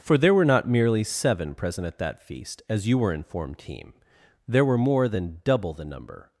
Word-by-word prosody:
For 155 - +3
there 170 +7 +6
were 190 -3 +5
not 130 -4 +4
merely 115 -2 +2
seven 85 -8 -2
present 90 +2 -6
at 85 0 -10
that - - -6
feast, - - -13
as 110 -1 -3
you 125 +2 +3
were 110 -7 0
informed; 75 -1 -10
team - - -16 0.5
there 130 +4 +4
were 130 -3 +2
more 130 +1 +2
than 85 -7 -6
double 125 -12 0
the 75 0 -13
number. 65 -5 -16
110 Hz, 205 wpm, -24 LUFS, 85-130 Hz, 0.5 s, there